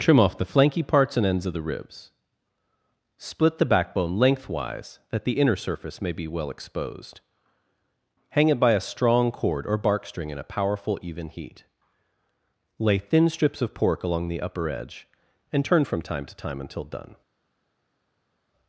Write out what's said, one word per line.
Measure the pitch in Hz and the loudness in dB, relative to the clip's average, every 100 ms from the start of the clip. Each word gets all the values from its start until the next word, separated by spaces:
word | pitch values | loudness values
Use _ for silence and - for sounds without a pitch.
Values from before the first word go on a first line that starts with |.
Trim | - 139 | 6 6
off | 95 - | 6 2
the | - | 0
flanky | 143 143 165 | 4 4 2
parts | 151 147 135 | 0 2 2
and | - 101 | 2 2
ends | 92 | 0
of | 90 | -2
the | 82 | -4
ribs; | 78 60 - - - _ _ _ _ _ _ _ _ _ _ _ | -4 -6 -10 -20 -20 _ _ _ _ _ _ _ _ _ _ _
split | - - 160 160 | -18 2 2 4
the | 135 | 4
backbone | 101 87 98 85 95 | 4 2 -2 -2 2
lengthwise, | 127 135 - 80 62 55 - - _ | 2 2 -4 -6 -6 -8 -12 -20 _
that | 107 | -4
the | - 123 | -2 0
inner | 143 | 2
surface | 98 - 82 80 - | 0 -2 -6 -8 -6
may | 92 | -6
be | 82 80 | -4 -6
well | 82 73 | -4 -6
exposed; | - - 85 67 - - - _ _ _ _ _ _ _ _ _ _ _ | -8 -10 -6 -6 -8 -16 -20 _ _ _ _ _ _ _ _ _ _ _
hang | 151 156 | 0 2
it | 131 | 4
by | 123 | 4
a | 104 | 2
strong | - - 120 120 120 | -2 0 2 4 2
cord | - 104 73 71 | 0 -2 -2 -2
or | 107 | 0
bark | 107 101 - | 0 0 -4
string | - 76 | -8 -8
in | 71 | -8
a | |
powerful, | - - 98 104 - 95 | -8 -4 -2 -2 -4 -4
even | 87 80 80 | -6 -8 -10
heat; | 85 73 - _ _ _ _ _ _ _ _ _ _ _ _ | -10 -14 -16 _ _ _ _ _ _ _ _ _ _ _ _
lay | 110 98 | 0 0
thin | - 160 165 | 2 4 4
strips | - 147 - | 2 -2 0
of | 113 | -6
pork | - 101 80 | 0 0 0
along | 90 85 85 | -2 -2 -2
the | 85 | -4
upper | 90 - 80 | -6 -4 -4
edge, | 62 60 - _ _ _ _ _ | -4 -10 -16 _ _ _ _ _
and | 143 139 | -4 2
turn | 170 | 0
from | 139 - | 2 -4
time | - 76 71 | -4 -8 -8
to | - | -10
time | 85 69 | -10 -8
until | 69 - 73 | -8 -10 -10
done. | 50 50 - _ _ _ _ _ _ _ _ _ _ _ _ _ _ | -12 -14 -20 _ _ _ _ _ _ _ _ _ _ _ _ _ _